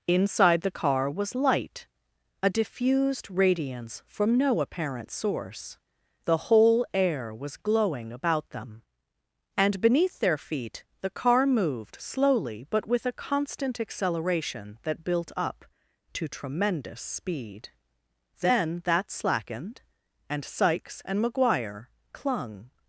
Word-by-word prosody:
Inside 180 Hz, -1 st, +5 dB
the 195 Hz, +1 st, -1 dB
car 135 Hz, -5 st, +1 dB
was 205 Hz, -, -4 dB
light, 285 Hz, -, 0 dB, 0.5 s
a 195 Hz, -, +5 dB
diffused 255 Hz, +5 st, 0 dB
radiance 160 Hz, -11 st, 0 dB
from 220 Hz, +4 st, +2 dB
no 270 Hz, -2 st, +3 dB
apparent 140 Hz, -9 st, -4 dB
source, 105 Hz, -, -4 dB, 0.5 s
the 165 Hz, -, +4 dB
whole 230 Hz, +5 st, +6 dB
air 155 Hz, -, 0 dB
was 140 Hz, +5 st, -9 dB
glowing 200 Hz, -, 0 dB
about 155 Hz, +5 st, -1 dB
them. 110 Hz, -2 st, -11 dB, 0.7 s
And 195 Hz, -1 st, +3 dB
beneath 295 Hz, +11 st, +4 dB
their 165 Hz, -4 st, +3 dB
feet 135 Hz, -6 st, -7 dB, 0.2 s
the 190 Hz, -, -3 dB
car 250 Hz, +2 st, +4 dB
moved 165 Hz, -, 0 dB
slowly 225 Hz, -, +1 dB
but 215 Hz, 0 st, 0 dB
with 240 Hz, +2 st, 0 dB
a 250 Hz, -, +1 dB
constant 280 Hz, -1 st, -3 dB
acceleration 165 Hz, -, -2 dB
that 155 Hz, +1 st, -4 dB
built 175 Hz, -2 st, -1 dB
up -, -, -4 dB, 0.5 s
to 160 Hz, -, -3 dB
tremendous 145 Hz, -, -3 dB
speed. 115 Hz, -, -6 dB, 0.7 s
Then 175 Hz, -4 st, +2 dB
that 175 Hz, +3 st, +2 dB
slackened, 125 Hz, -, -3 dB, 0.5 s
and 145 Hz, -1 st, -3 dB
Sykes 170 Hz, -1 st, 0 dB
and 195 Hz, +2 st, -1 dB
McGuire 130 Hz, -, +1 dB, 0.2 s
clung 125 Hz, -, -5 dB
180 Hz, 120 wpm, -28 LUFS, 135-230 Hz, 0.7 s, whole